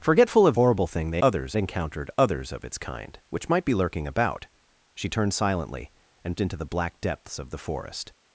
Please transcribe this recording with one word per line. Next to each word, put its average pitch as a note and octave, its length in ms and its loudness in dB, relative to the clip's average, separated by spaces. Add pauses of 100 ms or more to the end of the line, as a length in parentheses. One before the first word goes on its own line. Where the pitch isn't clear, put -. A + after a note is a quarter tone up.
Forgetful G#3 460 6
of A#2+ 100 4
horrible A#2 320 4
thing D#2+ 240 -4
they E2+ 120 2
others F#2 340 0
encountered E2 640 -4
others D#2 340 0
of B1+ 140 -10
its - 100 -10
kind - 420 -12 (120)
which - 180 -6
might F3 160 2
be C3+ 100 2
lurking E2+ 320 0
about G2 380 -2 (500)
she - 140 -6
turned G#2 240 0
silently D#2+ 580 -2 (320)
and F2 180 -6
into F#2 160 -2
the D2+ 160 -8
black E2+ 300 -4
depths - 380 -6
of C2+ 100 -12
the D2+ 80 -10
forest. - 540 -8 (240)